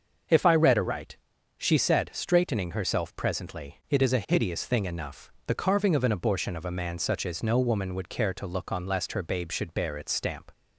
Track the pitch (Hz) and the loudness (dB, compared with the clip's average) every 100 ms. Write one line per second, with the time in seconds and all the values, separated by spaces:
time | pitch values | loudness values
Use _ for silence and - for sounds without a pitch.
0 | _ _ _ 160 175 165 151 110 92 151 | _ _ _ 4 6 6 6 4 2 -4
1 | - - _ _ _ _ - 156 - 143 | -8 -18 _ _ _ _ 2 2 4 2
2 | 90 - - 175 180 110 90 107 95 95 | 2 -8 2 2 2 -2 -2 -2 0 -2
3 | 85 - 113 107 92 82 71 - _ 135 | -2 -2 -2 -2 -6 -10 -12 -14 _ 2
4 | 131 120 - 165 101 85 - 120 95 85 | 4 2 0 0 0 -2 -2 -2 0 -4
5 | 76 - - - - 120 - 196 202 147 | -6 -10 -20 -14 -6 -2 0 2 2 2
6 | 120 98 113 95 - 85 87 90 87 87 | 2 2 0 0 -2 -4 -4 -4 -4 -4
7 | - 98 92 82 110 120 123 107 95 92 | -2 -2 -4 -2 0 2 2 0 -2 -4
8 | 90 - 104 92 92 90 - 92 90 95 | -6 -2 -2 -2 -4 -4 -2 -4 -2 -2
9 | - 110 85 92 85 - 90 - 82 73 | -2 -6 -4 -4 -4 -6 -4 -2 -4 -4
10 | - - 95 73 - - _ | -6 -4 -4 -6 -14 -20 _